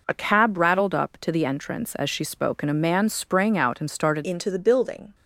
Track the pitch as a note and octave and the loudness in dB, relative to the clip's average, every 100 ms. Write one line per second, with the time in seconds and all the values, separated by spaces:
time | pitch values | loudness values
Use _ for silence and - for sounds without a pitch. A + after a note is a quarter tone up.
0 | - - - G#3 A3+ F3+ E3+ F#3 G3+ D#3 | -4 -4 2 4 4 4 2 4 2 0
1 | C#3+ - - E3 C#3 C#3+ - - A#3+ - | -4 -4 -4 0 -2 -2 -6 -8 -6 -4
2 | C#3+ - D#3 - C#3 - D3 D3+ E3 F3+ | -4 -4 -6 -2 -2 -2 -2 0 2 2
3 | G#3+ - - F#3 G#3 G3 B2+ - D3+ - | 0 -2 0 0 2 2 0 0 -8 0
4 | D#3 D3+ D3+ F3 G#3 F#3 G3 B3+ A3 - | 0 0 -4 -4 -4 0 2 2 0 -6
5 | G#3 - | -16 -20